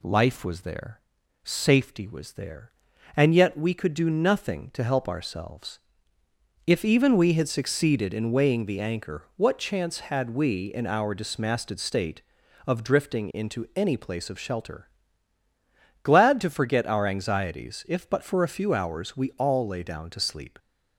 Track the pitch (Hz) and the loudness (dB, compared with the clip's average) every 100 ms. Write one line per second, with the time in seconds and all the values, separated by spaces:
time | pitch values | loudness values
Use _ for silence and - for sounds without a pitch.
0 | 90 104 127 - 95 87 85 78 - - | 2 4 2 0 -8 -6 -8 -10 -12 -18
1 | _ _ _ _ - - - 139 - - | _ _ _ _ -10 -2 6 6 4 -12
2 | 101 65 - - 95 78 117 _ _ _ | -12 -12 -14 -12 -12 -12 -18 _ _ _
3 | - - 151 170 180 147 165 180 185 151 | -4 4 6 8 6 4 -2 0 -2 0
4 | 165 160 170 208 - 78 - - 120 131 | 0 2 2 2 -2 -8 -8 -4 0 0
5 | - 90 - 85 82 78 - - _ _ | 0 -8 -8 -10 -12 -14 -16 -18 _ _
6 | _ _ _ _ _ _ - 170 214 233 | _ _ _ _ _ _ 0 2 4 4
7 | 277 220 170 160 151 - 131 - 160 135 | 6 6 4 4 0 -2 -4 0 2 2
8 | 98 107 113 123 143 117 104 98 104 113 | 0 -2 0 2 2 2 -2 -4 -4 -4
9 | - 76 - - 226 269 - 196 170 - | -6 -12 -14 0 0 0 -4 -4 -4 -8
10 | - 139 120 120 151 95 98 - 110 107 | -4 -4 -2 -2 0 0 -4 -6 -4 -2
11 | 104 98 110 - 110 120 - 98 - 120 | -2 -4 -8 -4 -4 -4 -6 -8 -4 -2
12 | 85 - _ _ _ _ - 120 110 143 | -2 -8 _ _ _ _ -4 -4 2 2
13 | - 113 104 98 107 - - - 202 123 | 2 -6 -6 -6 -6 -8 -8 -2 -2 -2
14 | - 90 - 92 - 117 - 78 - _ | -4 -8 -8 -12 -6 -6 -6 -16 -18 _
15 | _ _ _ _ _ _ _ _ _ _ | _ _ _ _ _ _ _ _ _ _
16 | - 160 233 269 175 - 123 127 - 107 | 6 8 8 4 -2 -2 2 2 2 0
17 | 101 95 92 98 92 76 58 - - 180 | 0 -2 -2 -2 -2 -8 -12 -14 -6 -6
18 | - - - 185 175 - 202 127 87 80 | -2 -4 -2 -2 -2 -2 -2 0 -2 -6
19 | - - 131 - 139 131 110 92 87 80 | -10 -6 -6 -2 0 0 -2 -6 -8 -10
20 | 82 98 - 78 - - _ _ _ | -10 -6 -6 -6 -16 -20 _ _ _